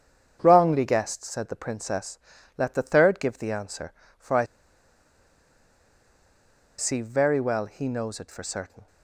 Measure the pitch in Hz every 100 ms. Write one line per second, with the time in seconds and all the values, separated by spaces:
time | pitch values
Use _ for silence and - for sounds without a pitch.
0 | _ _ _ _ 165 175 170 143 120 113
1 | 107 - - - 110 - - 110 - 110
2 | - - _ - - - 127 - - 151
3 | 175 190 131 - 110 107 98 - 82 _
4 | _ _ - 127 117 _ _ _ _ _
5 | _ _ _ _ _ _ _ _ _ _
6 | _ _ _ _ _ _ _ - - 127
7 | 110 131 143 143 123 113 104 - 135 120
8 | 113 104 - - - 101 92 - - _